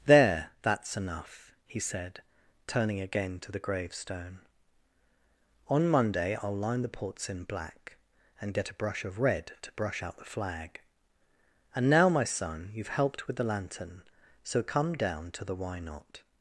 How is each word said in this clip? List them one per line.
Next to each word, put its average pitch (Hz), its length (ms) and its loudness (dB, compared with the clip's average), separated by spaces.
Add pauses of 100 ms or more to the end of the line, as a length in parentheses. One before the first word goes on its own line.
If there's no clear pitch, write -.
There, 113 460 8 (100)
that's - 360 -2
enough,' 87 540 -8 (160)
he - 120 -8
said, 90 420 -8 (440)
turning 107 340 0
again 95 420 -4
to - 100 -14
the 98 80 -6
gravestone. 92 800 -6 (1300)
'On 151 200 4
Monday 107 540 4
I'll 101 140 -2
line 113 260 -2
the 120 80 -4
ports - 400 -8
in 92 140 -8
black, - 540 -10 (420)
and 104 140 -6
get 98 160 0
a - 40 -12
brush - 320 -4
of 95 140 -6
red 113 420 2
to - 100 -16
brush 104 320 -4
out 85 140 -8
the - 80 -18
flag; 85 560 -6 (920)
and 127 160 4
now, 170 200 8
my 143 160 4
son, 82 480 -6
you've 110 160 -6
helped - 360 0
with 127 120 -4
the 123 60 0
lantern, 95 580 -4 (420)
so - 180 0
come 156 320 0
down 85 380 -2
to - 140 -10
the 95 100 -4
Why 90 240 -6
Not? 78 420 -12 (180)